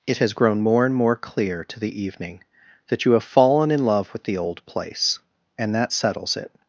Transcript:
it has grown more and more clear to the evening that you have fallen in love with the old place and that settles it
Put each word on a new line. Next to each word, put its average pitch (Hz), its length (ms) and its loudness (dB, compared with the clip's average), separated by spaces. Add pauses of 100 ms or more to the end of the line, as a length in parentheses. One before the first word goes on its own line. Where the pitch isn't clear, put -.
it 127 100 -2
has 110 160 2
grown 107 280 2
more 113 240 4
and 131 100 -2
more 117 200 2
clear 90 500 -6
to - 140 -18
the 107 220 -6
evening 90 420 -10 (460)
that - 160 -2
you 127 60 6
have 117 120 4
fallen 143 480 4
in 143 140 0
love 104 260 0
with - 120 -12
the 101 140 -4
old 87 280 -6
place - 540 -6 (380)
and 107 180 -2
that 117 180 -2
settles - 460 -4
it - 140 -12 (160)